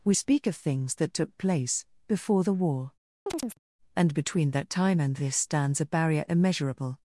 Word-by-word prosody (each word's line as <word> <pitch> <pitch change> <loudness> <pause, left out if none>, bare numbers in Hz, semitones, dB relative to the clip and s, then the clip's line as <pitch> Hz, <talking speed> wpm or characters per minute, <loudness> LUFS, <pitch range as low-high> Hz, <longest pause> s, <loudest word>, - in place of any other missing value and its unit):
We 200 -1 +4
speak 275 +7 +2
of 215 -7 0
things 135 -4 -2
that 160 +1 -2
took 160 - -3
place 165 -10 0 0.2
"Before 200 -2 +2
the 205 - +2
War"; 145 -8 -1 1.0
and 170 -4 +3
between 155 -1 0
that 140 0 -3
time 185 -1 +3
and 135 -2 0
this 135 -2 -2
stands 140 -2 +1
a 155 - 0
barrier 160 -1 +1
immeasurable. 145 -7 0
155 Hz, 165 wpm, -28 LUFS, 140-185 Hz, 1.0 s, We